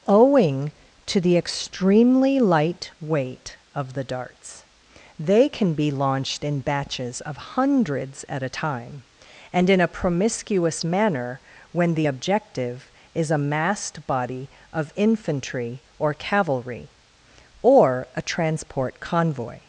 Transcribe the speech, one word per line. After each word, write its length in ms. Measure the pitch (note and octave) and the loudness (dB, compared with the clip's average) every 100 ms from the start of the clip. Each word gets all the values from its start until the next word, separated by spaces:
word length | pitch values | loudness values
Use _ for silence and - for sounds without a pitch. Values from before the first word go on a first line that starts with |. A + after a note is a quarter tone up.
| - | 4
Owing 640 | G3+ C4 C#4 E3+ C3+ D3 - _ _ | 6 8 6 4 0 -6 -10 _ _
to 160 | - G3+ | -2 0
the 160 | F3 F3 | 4 2
extremely 1000 | - - - - F#3 G#3 A#3+ B3+ C4+ C4+ | 0 -10 -10 -2 4 6 6 4 4 4
light 520 | G#3+ D#3+ D#3 E3+ - - | 4 4 2 -2 -14 -14
weight 580 | D#3 D#3 B2+ B2 - - _ | -4 -4 -4 -10 -18 -20 _
of 180 | D3 C3 | -10 -8
the 100 | C3 | -8
darts 640 | C3 B2+ B2 _ - - _ _ _ - - - | -8 -8 -10 _ -20 -20 _ _ _ -20 -20 -8
they 280 | D#3 G#3 C#4 | 2 4 4
can 280 | - F#3+ | 2 0
be 160 | D3+ D3+ | 2 0
launched 520 | C#3 C#3 C3+ C3 - | 0 0 0 -4 -6
in 180 | D3 D3 | -4 -4
batches 600 | C#3 C#3+ C#3+ - B2 B2 | -2 -4 -6 -8 -8 -10
of 160 | - C#3+ | -12 -12
hundreds 880 | - - C4+ C#4 E3+ C3+ C3+ C3+ - | -8 -2 2 2 0 -2 -6 -14 -10
at 140 | C#3+ | -6
a 80 | C3 | -6
time, 540 | - D#3 B2+ B2 C#3+ - _ - - - | -4 -4 -6 -10 -16 -18 _ -20 -20 -4
and 180 | F3+ F3+ | 0 4
in 120 | F#3+ | 4
a 60 | E3+ | 2
promiscuous 960 | - F#3+ F3 A3 - - G3 E3+ - | 0 -2 0 0 -2 -2 0 0 -2
manner 600 | E3 F#3 A3 C#3 B2 B2+ - - - | -2 0 0 0 -6 -10 -18 -20 -8
when 200 | E3 E3+ | 0 0
the 140 | D#3+ | 2
objective 840 | D3+ C3 F3 G#3 - - B2 B2 - _ - | 0 -2 -2 -2 -2 -6 -6 -8 -16 _ -10
is 160 | - D#3 | -6 0
a 60 | D3+ | 0
massed 680 | C#3+ D3+ E3 G#3 - - | 0 -2 -2 -4 -8 -12
body 420 | - C3 B2 B2+ C#3 - - | -4 -4 -4 -8 -12 -18 -8
of 220 | D#3+ D3+ | -6 -6
infantry 840 | - G#3+ A3+ - C#3+ - C3 A#2 B2+ _ _ | 0 2 2 -2 -6 -4 -6 -8 -10 _ _
or 140 | D3+ | -4
cavalry, 760 | D3 - G3+ E3+ C3 B2 A2+ D3 _ _ _ _ - _ - | -4 -2 0 0 -2 -4 -12 -14 _ _ _ _ -20 _ 0
or 460 | A#3+ C4+ D3+ B2+ C3+ - | 6 6 6 2 -4 -8
a 40 | |
transport 800 | - - D#3+ D#3+ - - B2+ - | -6 -2 -2 -2 -6 -4 -4 -6
convoy. 600 | - E3+ E3 C3+ A#2 - | -2 0 0 -2 -8 -10